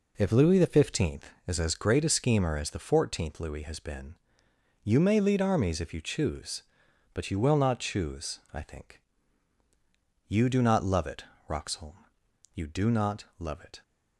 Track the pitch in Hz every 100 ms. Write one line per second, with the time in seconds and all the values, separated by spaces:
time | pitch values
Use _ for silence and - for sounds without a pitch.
0 | _ - 101 113 160 190 165 151 135 -
1 | 87 71 - _ - 82 82 - 104 131
2 | 156 - - 110 85 76 82 - - 156
3 | 180 - 80 - 82 73 76 76 - 69
4 | 67 - _ _ _ _ _ _ 104 120
5 | 185 214 196 202 190 180 90 80 85 82
6 | - - 135 69 - - _ _ _ _
7 | _ - - 98 131 151 131 123 - 107
8 | 78 67 - - _ 73 - 67 - -
9 | _ _ _ _ _ _ _ _ _ _
10 | _ _ _ 101 123 127 117 110 95 95
11 | 78 - - _ - 76 - - 76 -
12 | _ _ _ _ _ - 78 92 107 113
13 | 104 104 - _ 80 73 - - _ _
14 | _